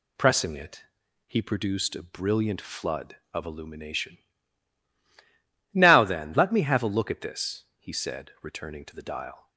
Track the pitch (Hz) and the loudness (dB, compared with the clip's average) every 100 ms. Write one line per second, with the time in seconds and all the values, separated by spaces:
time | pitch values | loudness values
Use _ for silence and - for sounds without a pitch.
0 | _ - 135 127 87 71 76 - - _ | _ 2 4 4 -4 -8 -12 -18 -20 _
1 | _ _ _ 117 104 101 101 98 - - | _ _ _ -4 -2 -4 -2 -2 -4 -8
2 | 87 - 95 110 110 92 - - 85 76 | -14 -4 0 0 0 -4 -8 -6 -4 -4
3 | 64 - _ 85 80 80 80 78 76 76 | -6 -20 _ -8 -8 -10 -12 -12 -8 -8
4 | - 87 _ _ _ _ _ _ _ _ | -8 -14 _ _ _ _ _ _ _ _
5 | _ - _ _ _ _ _ 190 180 147 | _ -20 _ _ _ _ _ 6 10 10
6 | 101 82 78 90 185 226 143 135 113 104 | 8 0 0 2 2 2 2 2 2 0
7 | 107 - - - - - _ _ - 80 | -2 -6 -8 -8 -10 -10 _ _ -12 -8
8 | - 65 69 _ 78 - 80 76 69 - | -6 -8 -12 _ -14 -12 -10 -12 -14 -14
9 | 76 67 65 - _ | -10 -10 -10 -16 _